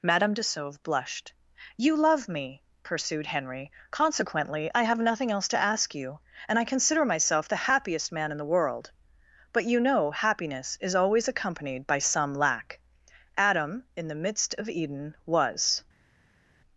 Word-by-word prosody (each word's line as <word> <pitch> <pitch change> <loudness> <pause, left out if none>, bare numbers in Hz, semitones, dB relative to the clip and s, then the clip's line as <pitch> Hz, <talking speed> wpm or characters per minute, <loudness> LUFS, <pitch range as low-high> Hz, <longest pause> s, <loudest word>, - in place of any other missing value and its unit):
Madame 175 +5 +4
de 230 - -3
Sauve 145 -8 -3
blushed. - - -4 0.5
"You 295 +7 +3
love 310 -5 +4
me," 140 -5 -8 0.2
pursued 155 -2 -4
Henry, 135 -1 -5 0.2
"consequently 155 - 0
I 240 - +4
have 235 0 +2
nothing 230 +1 +1
else 200 -2 0
to - - +1
ask 210 +2 +2
you 140 0 -9 0.3
and 215 - +2
I 230 - +2
consider 285 +5 +3
myself 155 - +2
the - - -1
happiest 190 - +1
man 155 -2 -3
in 150 - -7
the 150 +2 -7
world. 180 0 0 0.6
But 235 - +2
you 240 +1 +3
know 250 - +3
happiness 155 -8 -2
is 190 0 -2
always 205 +6 +3
accompanied 150 - -5
by 145 0 +1
some 145 0 +2
lack. 145 +1 0 0.6
Adam, 200 - +2
in 170 -2 -7
the 150 -1 -8
midst 200 +7 -1
of 205 - -8
Eden, 150 -6 -6
was 165 -1 +2
170 Hz, 155 wpm, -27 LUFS, 150-230 Hz, 0.6 s, Madame